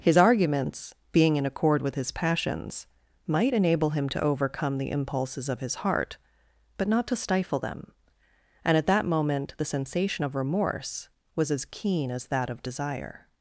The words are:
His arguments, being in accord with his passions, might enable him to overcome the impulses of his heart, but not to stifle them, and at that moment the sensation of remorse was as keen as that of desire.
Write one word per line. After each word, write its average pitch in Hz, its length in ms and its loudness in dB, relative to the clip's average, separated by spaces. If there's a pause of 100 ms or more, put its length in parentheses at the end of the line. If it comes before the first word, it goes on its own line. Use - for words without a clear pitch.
His 165 160 6
arguments, 170 760 2 (160)
being 160 240 6
in 143 100 0
accord 147 380 2
with 135 100 -2
his 131 180 -4
passions, - 760 -4 (400)
might 185 260 2
enable 170 380 4
him 147 200 -2
to - 140 -4
overcome 139 540 -2
the 135 140 -4
impulses 135 580 -4
of 127 100 -4
his 127 160 -6
heart, - 420 -2 (600)
but 196 100 -2
not 226 200 2
to 240 100 0
stifle 185 420 0
them, - 320 -8 (720)
and 160 140 4
at 156 100 2
that 196 180 4
moment 147 520 0
the 151 80 -2
sensation 151 580 -2
of 143 140 -2
remorse 139 720 -2 (260)
was 156 140 0
as 143 160 -2
keen 165 460 -2
as 123 160 -6
that 127 240 -2
of 117 100 -10
desire. 131 680 -8 (140)